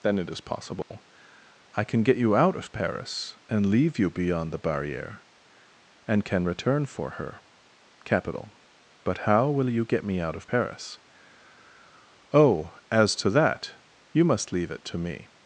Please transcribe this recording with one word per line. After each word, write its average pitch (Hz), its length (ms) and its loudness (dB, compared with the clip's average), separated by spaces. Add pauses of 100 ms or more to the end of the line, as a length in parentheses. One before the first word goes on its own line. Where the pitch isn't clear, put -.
"Then 104 160 2
it 87 120 -2
is 80 120 -10
possible. - 640 -10 (720)
I 107 80 0
can 113 200 0
get 123 140 4
you 113 180 4
out 170 200 4
of - 160 -12
Paris - 680 -8 (100)
and 104 180 0
leave 123 340 2
you 90 100 4
beyond 85 420 -2
the 78 60 -8
barriere, 73 640 -6 (880)
and 107 180 2
can 90 200 -2
return 131 400 0
for - 260 -8
her." - 300 -12 (600)
"Capital; - 480 -2 (520)
but 90 160 -2
how 113 300 4
will 135 200 0
you 113 160 0
get - 180 -2
me 95 160 -2
out 80 160 -4
of - 120 -12
Paris?" - 540 -4 (1300)
"Oh! 104 480 4 (120)
as 110 260 4
to 101 140 0
that, 135 440 0 (380)
you 156 100 4
must 139 300 0
leave 87 180 -2
it - 140 -12
to - 140 -8
me." 85 300 -8 (160)